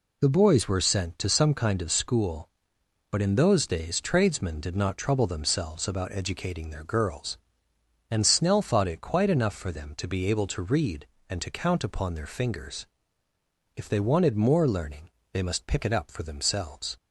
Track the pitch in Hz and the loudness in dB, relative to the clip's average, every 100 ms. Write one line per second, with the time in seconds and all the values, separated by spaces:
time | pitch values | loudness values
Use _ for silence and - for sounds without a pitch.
0 | _ _ 139 151 208 135 - 95 - 104 | _ _ 2 6 6 6 4 0 2 0
1 | 87 - 104 - 151 139 110 95 85 - | -2 -4 -2 2 2 2 0 0 -2 -2
2 | - 120 98 80 - _ _ _ _ _ | 0 0 0 -6 -12 _ _ _ _ _
3 | _ 104 101 101 175 190 - 82 80 - | _ 0 2 4 6 4 2 -4 -4 -6
4 | - 175 196 151 90 78 90 92 98 - | 0 2 2 0 -4 -4 -4 0 -2 -2
5 | - 135 104 85 76 - 82 82 - 92 | 0 2 2 0 -2 -2 -4 -6 -4 -4
6 | 92 98 90 90 95 85 80 76 78 113 | -4 -4 -4 -4 -6 -6 -8 -10 -4 0
7 | 104 - - - _ _ _ _ _ _ | 0 -4 -10 -12 _ _ _ _ _ _
8 | _ 110 104 - 170 208 - 110 92 82 | _ 0 4 4 4 2 2 2 2 -4
9 | - 170 202 156 110 - 95 78 76 76 | -2 0 2 2 2 -2 -8 -6 -10 -8
10 | 87 92 92 107 101 - 92 147 131 76 | -4 -2 0 0 0 -4 0 0 0 -4
11 | - _ _ 90 - - 175 175 104 - | -12 _ _ -6 -6 -4 0 0 -2 -2
12 | 92 80 78 - 123 87 69 - - _ | -2 -4 -8 -4 -4 -4 -8 -14 -16 _
13 | _ _ _ _ _ _ _ - - 107 | _ _ _ _ _ _ _ -12 -2 -2
14 | 104 160 170 104 110 165 151 92 76 71 | 2 2 2 4 4 4 4 0 -4 -12
15 | 80 _ _ 95 90 - - 147 - 110 | -18 _ _ -4 -2 -4 -2 -2 0 -2
16 | - - 80 73 - 101 80 - - - | -2 -10 -10 -4 -2 -2 -6 -10 -10 -10
17 | _ | _